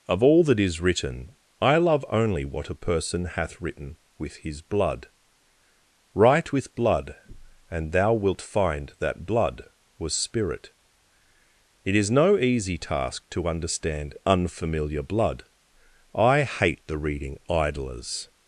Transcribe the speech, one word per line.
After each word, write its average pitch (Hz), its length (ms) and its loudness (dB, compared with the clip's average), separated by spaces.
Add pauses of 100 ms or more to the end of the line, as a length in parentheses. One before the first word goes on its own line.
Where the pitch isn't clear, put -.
Of 92 160 2
all 160 220 8
that 127 140 4
is 87 220 0
written, 67 540 -2 (260)
I 139 160 4
love 165 320 4
only 107 340 2
what 71 260 -6
a - 60 -8
person 87 500 -2
hath 85 360 -6
written 76 360 -10 (200)
with 73 200 -10
his 78 240 -10
blood. 80 460 -2 (1040)
Write 131 400 4
with - 240 -4
blood, 90 400 0 (540)
and 80 240 -6
thou 98 200 4
wilt 98 280 0
find 76 580 -2
that 76 260 -4
blood 92 380 -2 (360)
was 80 160 -6
spirit. - 560 -4 (1120)
It 98 100 0
is 104 140 2
no 165 300 4
easy 117 380 0
task 67 540 -6
to 85 160 -4
understand 80 680 -4 (100)
unfamiliar 80 760 0
blood; 92 400 -2 (720)
I 131 280 4
hate 92 440 -2
the 76 100 -6
reading 71 400 -4 (120)
idlers. 71 800 -4 (200)